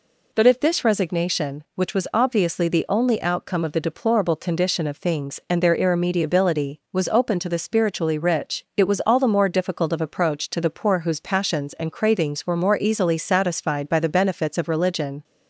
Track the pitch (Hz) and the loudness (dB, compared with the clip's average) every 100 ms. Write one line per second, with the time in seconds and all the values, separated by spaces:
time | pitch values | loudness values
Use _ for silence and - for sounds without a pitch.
0 | _ _ _ - 226 247 302 - 233 208 | _ _ _ 4 4 6 0 2 0 0
1 | 175 170 175 - 143 143 - - 185 190 | 0 0 -2 -2 -4 -6 -12 -4 -2 -2
2 | 175 214 254 220 170 - 170 165 - 214 | -2 0 2 2 0 0 0 0 0 0
3 | 247 226 175 180 - 175 160 156 156 - | 2 0 -2 -4 -4 -4 -2 -2 -4 -4
4 | 226 233 170 156 - 165 180 - 151 147 | 0 2 2 -2 -2 0 0 0 -4 -2
5 | 180 156 139 - _ 175 175 165 185 175 | -4 -2 -4 -10 _ 0 2 2 2 2
6 | 175 175 147 175 190 147 139 151 _ 185 | 0 0 2 2 2 0 -4 -8 _ -4
7 | 180 233 247 180 175 170 - 220 220 - | 0 0 2 -2 -2 -4 0 0 0 0
8 | 160 151 175 156 - - _ - 185 196 | -2 0 0 0 -2 -10 _ 0 0 2
9 | - 254 254 202 196 185 180 175 160 160 | 2 2 2 2 2 0 -2 -2 -2 -2
10 | 156 - 170 151 - - 160 - 214 185 | -4 -2 -2 -2 -6 -2 -2 -2 0 0
11 | 160 160 - 196 196 156 143 - 160 - | 0 -4 -2 -4 -2 -4 -4 -6 -8 -2
12 | 214 220 151 147 - 175 185 208 214 214 | 0 2 0 -2 -4 0 2 2 0 0
13 | 175 165 - 185 185 170 - 147 143 165 | 0 0 0 0 0 -2 -4 -4 0 0
14 | 156 175 196 - 156 - 165 160 180 175 | 2 2 0 0 -2 -2 -2 0 0 -2
15 | 143 143 - _ | -6 -8 -14 _